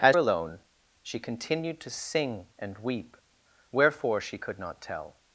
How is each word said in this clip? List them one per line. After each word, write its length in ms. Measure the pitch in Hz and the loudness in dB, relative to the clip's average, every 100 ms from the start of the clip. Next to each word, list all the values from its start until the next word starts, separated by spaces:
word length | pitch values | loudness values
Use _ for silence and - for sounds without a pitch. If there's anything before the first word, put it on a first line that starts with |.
As 160 | 131 170 | 10 8
alone, 440 | 131 87 82 87 _ _ _ _ | 6 2 -2 -8 _ _ _ _
she 160 | - 117 | -10 -8
continued 600 | - 117 - 160 165 156 | -8 -8 -4 -2 -2 -8
to 100 | - | -10
sing 560 | - - 160 139 107 92 - | -10 -4 -2 -2 -6 -12 -12
and 200 | 101 98 | -10 -6
weep; 400 | 117 120 - - _ _ _ _ _ | -4 -4 -8 -20 _ _ _ _ _
wherefore 480 | 123 151 147 123 104 | 4 4 4 -2 -2
she 200 | - 101 | -4 -10
could 200 | - 107 | -10 -8
not 220 | 90 - | -10 -10
tell. 360 | - 82 78 _ _ | -10 -10 -10 _ _